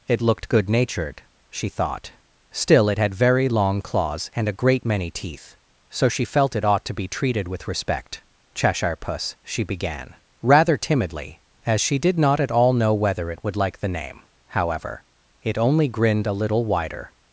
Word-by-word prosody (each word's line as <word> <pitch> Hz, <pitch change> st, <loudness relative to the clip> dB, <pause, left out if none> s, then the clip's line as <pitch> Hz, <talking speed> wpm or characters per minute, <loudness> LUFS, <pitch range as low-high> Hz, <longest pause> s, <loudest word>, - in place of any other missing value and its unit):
It 120 Hz, -2 st, +1 dB
looked 115 Hz, -1 st, 0 dB
good 105 Hz, -4 st, +3 dB
natured, 110 Hz, -, -1 dB, 0.3 s
she -, -, -5 dB
thought: -, -, -5 dB, 0.4 s
still 105 Hz, -, +5 dB
it 100 Hz, -, 0 dB
had 105 Hz, -2 st, +1 dB
very 125 Hz, +5 st, +3 dB
long 100 Hz, -3 st, +1 dB
claws -, -, -3 dB
and 115 Hz, -2 st, -2 dB
a 105 Hz, -, 0 dB
great 130 Hz, +5 st, +2 dB
many 100 Hz, -7 st, -1 dB
teeth, -, -, -10 dB, 0.3 s
so -, -, +2 dB
she -, -, -1 dB
felt 135 Hz, -3 st, +1 dB
it 110 Hz, -, -2 dB
ought 105 Hz, -2 st, +2 dB
to -, -, -5 dB
be 95 Hz, -4 st, -6 dB
treated 105 Hz, -4 st, -2 dB
with 90 Hz, -1 st, -9 dB
respect. -, -, -4 dB, 0.3 s
"Cheshire -, -, +1 dB
Puss," -, -, -6 dB
she -, -, -4 dB
began, -, -, -7 dB, 0.3 s
rather 145 Hz, +5 st, +6 dB
timidly, 90 Hz, -, -3 dB, 0.2 s
as 110 Hz, -2 st, +2 dB
she 140 Hz, -2 st, +2 dB
did 175 Hz, +5 st, +2 dB
not 145 Hz, -2 st, +4 dB
at 140 Hz, -5 st, 0 dB
all 120 Hz, +2 st, +5 dB
know 115 Hz, -3 st, +3 dB
whether 100 Hz, -5 st, -1 dB
it 85 Hz, -, -9 dB
would 105 Hz, -1 st, -4 dB
like 95 Hz, -2 st, -2 dB
the 100 Hz, -, -2 dB
name: 80 Hz, -7 st, -7 dB, 0.3 s
however, -, -, -4 dB, 0.4 s
it 110 Hz, -1 st, -3 dB
only 140 Hz, +6 st, +3 dB
grinned 110 Hz, -2 st, +1 dB
a 100 Hz, -, 0 dB
little 110 Hz, +3 st, 0 dB
wider. 110 Hz, -, -3 dB
110 Hz, 185 wpm, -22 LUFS, 100-125 Hz, 0.4 s, rather